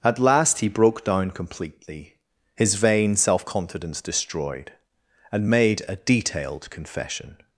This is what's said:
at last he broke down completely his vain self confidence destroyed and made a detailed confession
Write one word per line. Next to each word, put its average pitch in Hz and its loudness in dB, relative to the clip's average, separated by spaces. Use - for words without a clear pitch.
at 117 2
last 135 4
he 110 -2
broke 110 2
down 95 0
completely 80 -12
his 107 2
vain 107 4
self 95 2
confidence 85 -8
destroyed 71 -6
and 104 0
made 113 4
a 95 -6
detailed 73 -2
confession - -10